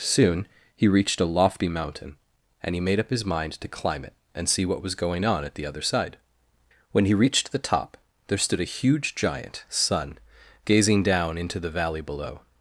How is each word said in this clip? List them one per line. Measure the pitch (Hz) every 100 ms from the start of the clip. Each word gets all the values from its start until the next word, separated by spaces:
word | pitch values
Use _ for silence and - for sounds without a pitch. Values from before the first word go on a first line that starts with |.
Soon | - - 101 85 101 _ _
he | _ 107
reached | 98 101 -
a |
lofty | 85 85 95 - 90
mountain, | 82 76 - 69 69 _ _ _ _
and | -
he | 87
made | 92 101
up | 110
his | 123
mind | 101 82 80
to | - -
climb | - 92 73
it | 65 _ _
and | - 90
see | -
what | 92 92
was | 95
going | - 87 87
on | 107 90
at | 71
the | -
other | 73 73
side. | - 123 - - _ _ _ _ _ _ _
When | -
he | 98
reached | 101 135 - -
the | 135
top, | - 90 - - _ _ -
there | 98
stood | - 90
a |
huge | 87 - 127 151 -
giant, | - 95 67 - - -
sun | - - 85 71 - - - - _ -
gazing | 107 104 104
down | 95 92 82 82
into | 87 -
the | 82
valley | 82 82 80
below. | 76 73 73 87 _ _